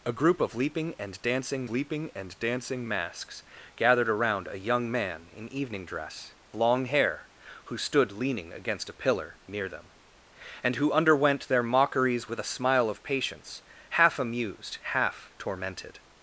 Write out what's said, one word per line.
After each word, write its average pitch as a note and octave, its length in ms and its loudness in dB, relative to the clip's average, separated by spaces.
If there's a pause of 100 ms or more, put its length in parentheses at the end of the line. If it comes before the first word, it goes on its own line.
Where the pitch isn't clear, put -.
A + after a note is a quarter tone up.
A B2 100 -4
group D#3 280 4
of A2 140 0
leaping D3 420 -2
and G2+ 240 -10
dancing B2+ 480 -2
leaping D3 440 -4
and F#2+ 260 -10
dancing A#2+ 500 -2
masks - 560 -6 (320)
gathered A#2+ 320 6
around G#2 400 0
a G2 100 -8
young A#2+ 320 0
man F2+ 440 -4
in G#2+ 180 -12
evening A#2 320 -6
dress, D#2+ 500 -10 (200)
long A#2+ 320 4
hair, A#2+ 420 0 (380)
who B2 100 -6
stood B2 360 2
leaning G2+ 420 -4
against F#2+ 340 -6
a - 60 -14
pillar F#2 420 -2 (100)
near G2 220 -4
them, D#2+ 220 -14 (760)
and B2 120 2
who C#3+ 180 2
underwent D3 560 4
their B2+ 120 4
mockeries B2 680 2
with A2 100 -4
a - 140 -4
smile B2+ 340 4
of G#2 140 -6
patience, - 600 -6 (280)
half E3+ 280 4
amused, A#2+ 680 -4
half - 560 -2
tormented. F#2 600 -8 (220)